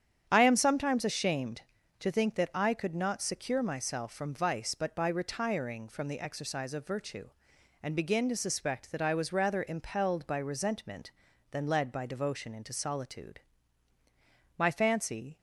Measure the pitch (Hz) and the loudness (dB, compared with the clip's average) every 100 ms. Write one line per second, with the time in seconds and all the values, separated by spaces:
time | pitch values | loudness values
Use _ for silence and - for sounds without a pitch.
0 | _ _ _ 208 247 247 277 277 285 247 | _ _ _ 8 8 8 6 4 2 2
1 | 214 - 190 147 123 117 - _ _ _ | 2 2 2 2 -2 -8 -14 _ _ _
2 | 190 202 220 - 175 185 208 233 185 165 | 0 2 2 2 -2 2 2 2 -2 0
3 | 190 196 - - - 262 226 131 - 127 | 0 0 -4 -6 0 0 0 -2 -4 -4
4 | 117 - 147 135 175 123 110 - - - | -6 -6 -6 0 0 0 -4 -2 -4 0
5 | 170 175 175 - 233 190 123 117 110 - | 0 0 -2 -4 -2 0 -2 -6 -8 -6
6 | 143 143 - - 139 139 131 147 139 202 | -6 -4 -6 -8 -6 -6 -4 -6 -6 -6
7 | - 104 - _ _ _ _ _ 156 160 | -6 -12 -12 _ _ _ _ _ -2 -2
8 | 160 214 247 233 185 - 147 127 - 156 | 2 2 2 0 -2 -2 -2 -4 -6 -2
9 | 156 160 156 185 196 196 - 165 - 202 | 2 2 2 2 2 0 -2 -6 -4 2
10 | 196 175 147 143 139 139 196 220 - 98 | 2 2 -2 -2 -2 0 -2 -2 -8 -12
11 | - _ _ _ _ 143 147 156 131 131 | -14 _ _ _ _ -4 2 2 2 -4
12 | 127 127 143 139 120 110 110 123 151 143 | -6 -2 -2 -2 -8 -10 -8 -6 -4 -4
13 | 127 - 69 - _ _ _ _ _ _ | -6 -10 -12 -16 _ _ _ _ _ _
14 | _ _ _ _ _ - 170 - 220 226 | _ _ _ _ _ 0 0 4 2 2
15 | - 113 131 151 | -2 -6 -8 -14